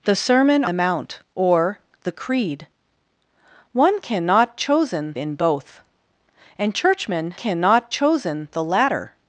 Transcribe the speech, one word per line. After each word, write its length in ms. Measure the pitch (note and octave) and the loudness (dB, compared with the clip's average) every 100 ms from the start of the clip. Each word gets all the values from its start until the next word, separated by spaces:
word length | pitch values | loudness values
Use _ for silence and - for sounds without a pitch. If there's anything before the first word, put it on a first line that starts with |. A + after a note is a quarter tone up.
The 120 | - | 0
Sermon 500 | G3 - B3+ C#4 C#4+ | -2 2 4 4 2
the 80 | A#3 | 0
Mount, 480 | F3+ F3+ E3+ B2+ - _ | -2 -2 -2 -6 -16 _
or 440 | - F#3 E3+ E3+ G#3 _ _ | -2 2 2 2 -4 _ _
the 80 | F#3 | -10
Creed. 560 | - - B3+ G3 C#3+ - _ _ _ _ _ _ _ _ _ _ | -8 -4 -2 -2 -6 -14 _ _ _ _ _ _ _ _ _ _
One 260 | A#3+ D#4+ G4+ | 2 2 2
cannot 560 | - G#3 E3+ G3+ - | -4 -2 2 2 2
chosen 600 | - - D4 D4+ D#3+ D3+ D3 | -2 0 0 0 -4 -6 -6
in 160 | D3+ | -6
both. 480 | D3 E3+ C#3+ - - _ _ _ _ _ _ - - | 0 0 0 -6 -20 _ _ _ _ _ _ -20 -4
And 160 | G#3 | -4
Churchmen 580 | - F#4 F#4+ - E3+ E3 | 0 0 0 -2 -4 -4
cannot 560 | F3+ A#3 E3+ F3+ A#3 A#3+ | -6 -4 0 4 2 0
chosen 600 | - C#4+ D#4+ F3+ D3+ D3+ | -2 0 0 -2 -6 -6
the 100 | E3 | -6
latter. 520 | D#3+ F#3 C4 D3+ F#2 _ | -2 0 0 -2 -8 _